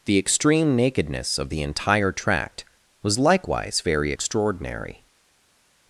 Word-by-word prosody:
The 100 -2 +2
extreme 150 +8 +3
nakedness 120 - 0
of 65 0 -6
the 80 +1 -5
entire 95 +7 +1
tract - - -3 0.4
was 105 +4 +1
likewise 180 +7 +1
very 75 -1 -1
extraordinary. 90 - -4
100 Hz, 110 wpm, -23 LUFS, -, 0.4 s, extreme